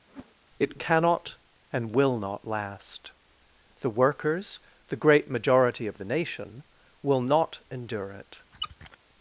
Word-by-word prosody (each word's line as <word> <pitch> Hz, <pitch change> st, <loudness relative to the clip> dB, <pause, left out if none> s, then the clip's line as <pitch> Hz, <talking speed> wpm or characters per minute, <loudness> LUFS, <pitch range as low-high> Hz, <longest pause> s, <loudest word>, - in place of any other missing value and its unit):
It -, -, -1 dB
cannot 170 Hz, +1 st, +2 dB, 0.3 s
and 115 Hz, -5 st, -4 dB
will 135 Hz, -3 st, +4 dB
not 100 Hz, +2 st, -7 dB
last. 100 Hz, -3 st, -7 dB, 0.7 s
The -, -, -1 dB
workers, 150 Hz, -, +1 dB, 0.3 s
the -, -, -4 dB
great 150 Hz, -1 st, +6 dB
majority 125 Hz, -1 st, +3 dB
of 105 Hz, 0 st, -9 dB
the 95 Hz, -, -10 dB
nation, 130 Hz, -, -5 dB, 0.4 s
will 140 Hz, -2 st, +3 dB
not 150 Hz, +6 st, +2 dB
endure 115 Hz, -6 st, -7 dB
it. 100 Hz, -, -18 dB
130 Hz, 115 wpm, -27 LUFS, 105-150 Hz, 0.7 s, great